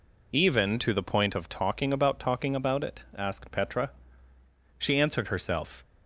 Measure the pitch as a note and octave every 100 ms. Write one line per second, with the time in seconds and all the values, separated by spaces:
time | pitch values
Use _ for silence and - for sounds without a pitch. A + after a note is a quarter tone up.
0 | _ - - C3 F#3 A#2+ G2 A2+ - G2+
1 | F2+ G#2 G2+ G2 E2+ - F#2+ - C#3 C#3
2 | C#3 - - B2+ C#3 C3+ C3 C3+ C3+ -
3 | - - G2+ - - - G2 B2 C#3 -
4 | - - - - _ _ _ _ - C#3+
5 | D3 - G2+ F#2 - E2 - - - -